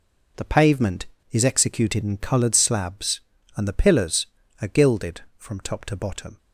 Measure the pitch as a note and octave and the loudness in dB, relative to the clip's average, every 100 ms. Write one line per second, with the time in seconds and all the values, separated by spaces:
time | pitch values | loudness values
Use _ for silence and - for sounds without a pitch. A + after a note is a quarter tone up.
0 | _ _ _ - - D3+ D#3 C#3 A2 F2+ | _ _ _ -14 0 4 6 4 0 -2
1 | - _ _ A2+ B2+ - - - A2 A2 | -12 _ _ 0 2 2 -2 0 0 0
2 | G#2 G2 - C3 A#2+ - - A2+ F2+ G2 | -4 -6 0 0 2 0 0 -2 -4 -8
3 | - - _ _ _ - G2+ - G3+ D3+ | -8 -8 _ _ _ -6 -4 2 4 4
4 | E2 - - _ _ _ G#2 - C#3+ G#2+ | 2 -4 -6 _ _ _ -2 2 4 2
5 | F2 - - _ - G2 - G#2+ - G2 | -6 -12 -20 _ -14 -10 -8 -10 -8 -8
6 | G2+ - - A2 _ | -8 -8 -16 -20 _